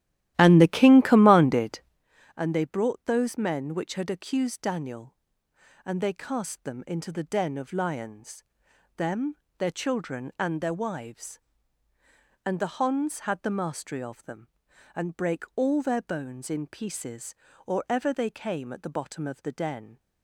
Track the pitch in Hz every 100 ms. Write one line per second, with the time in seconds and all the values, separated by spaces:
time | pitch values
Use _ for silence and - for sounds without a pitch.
0 | _ _ _ - 175 170 165 - 262 262
1 | - 226 208 190 143 127 110 - _ _
2 | _ _ - - 165 160 156 196 240 -
3 | - 233 247 - 202 147 139 165 - -
4 | 180 185 - 262 254 - 208 180 135 117
5 | 120 _ _ _ _ _ - - - 185
6 | 202 185 - 262 190 - - 120 - 170
7 | 170 170 160 208 175 139 131 185 180 139
8 | 113 107 110 - _ _ _ _ _ -
9 | 170 202 285 294 _ _ 180 - 277 247
10 | - 127 131 - 185 156 165 170 226 165
11 | 117 113 - - _ _ _ _ _ _
12 | _ _ _ _ 196 185 185 - 262 277
13 | 294 - - 196 220 202 175 143 - 139
14 | 120 113 - 110 113 _ _ - - -
15 | 175 165 180 170 - - 262 294 269 240
16 | - 160 131 127 - 151 147 - 220 -
17 | 127 117 - - _ - - 185 - 247
18 | 285 269 226 - 220 170 123 127 175 151
19 | 135 - 147 135 147 - 160 127 107 113
20 | _ _